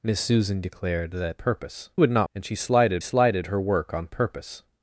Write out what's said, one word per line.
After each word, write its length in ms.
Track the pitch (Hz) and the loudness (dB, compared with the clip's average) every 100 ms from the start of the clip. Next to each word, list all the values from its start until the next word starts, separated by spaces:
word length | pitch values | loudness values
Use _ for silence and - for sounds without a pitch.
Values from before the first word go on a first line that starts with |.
Miss 160 | 110 104 | -2 -2
Susan 420 | - 117 98 98 | 2 2 2 -2
declared 500 | 90 - 90 85 85 | -6 -6 -4 -2 -4
that" 300 | 90 85 | -4 -6
purpose 560 | 80 - 110 64 - - | -4 -4 -4 -8 -14 -8
would 160 | - 135 | 2 4
not 180 | 117 101 | 4 0
and 120 | 101 - | -4 -8
she 100 | 107 | -8
slighted 480 | - 123 117 90 | 2 4 4 2
slighted 460 | - 127 123 98 85 | 0 2 4 2 -2
her 160 | 101 | -2
work 320 | 98 92 - | 0 0 -2
on 140 | 82 85 | -8 -8
purpose." 560 | - 117 - - - _ _ | -4 -4 -4 -16 -20 _ _